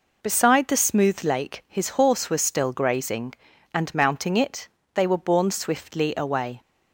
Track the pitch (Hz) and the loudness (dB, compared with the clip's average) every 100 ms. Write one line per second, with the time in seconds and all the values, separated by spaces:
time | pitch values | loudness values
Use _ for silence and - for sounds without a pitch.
0 | _ _ 214 - 240 262 277 269 - 214 | _ _ -4 2 4 4 2 0 2 4
1 | 196 190 160 131 - - _ - 180 - | 2 2 -2 -2 -6 -12 _ -6 -4 2
2 | 269 247 - 160 - 160 131 123 135 127 | 4 2 -2 -2 -2 -2 -4 -2 -2 -2
3 | - 113 123 - _ _ _ 170 160 156 | -4 -6 -8 -14 _ _ _ -4 -2 0
4 | 139 143 175 196 269 - - _ _ - | 0 0 0 0 0 -6 -18 _ _ -2
5 | 185 180 175 175 190 - - 156 - 160 | 0 0 2 2 2 -2 -6 -6 -6 -4
6 | 156 - 143 135 123 123 _ _ _ | -2 -2 -4 -4 -4 -10 _ _ _